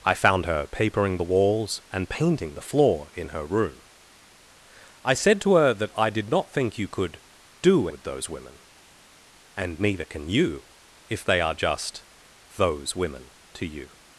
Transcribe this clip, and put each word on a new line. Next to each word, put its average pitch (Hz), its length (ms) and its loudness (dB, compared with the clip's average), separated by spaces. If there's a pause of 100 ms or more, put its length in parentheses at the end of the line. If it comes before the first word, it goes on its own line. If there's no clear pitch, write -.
I 95 100 2
found 95 320 4
her 78 220 -2
papering 101 500 0
the 85 60 -4
walls 98 580 2 (100)
and 92 180 -4
painting 147 460 -2
the 71 60 -14
floor 107 520 2
in 82 160 -8
her 76 160 -8
room. 85 380 -2 (1200)
I 131 100 2
said 196 280 4
to 196 140 4
her 147 180 6
that 104 220 -2
I 110 140 2
did 107 200 -4
not 160 240 -2
think 127 240 -2
you 101 100 -4
could 90 320 -6 (420)
do 170 280 4
with 73 140 -14
those 67 260 -8
women, 64 300 -14 (960)
and 90 220 -6
neither 98 260 0
can 76 240 -10
you, 92 360 0 (440)
if - 160 -6
they 92 160 2
are 80 140 0
just - 500 -4 (520)
"those 78 400 -2
women" 73 340 -6 (240)
to - 120 -8
you. 73 240 -12 (280)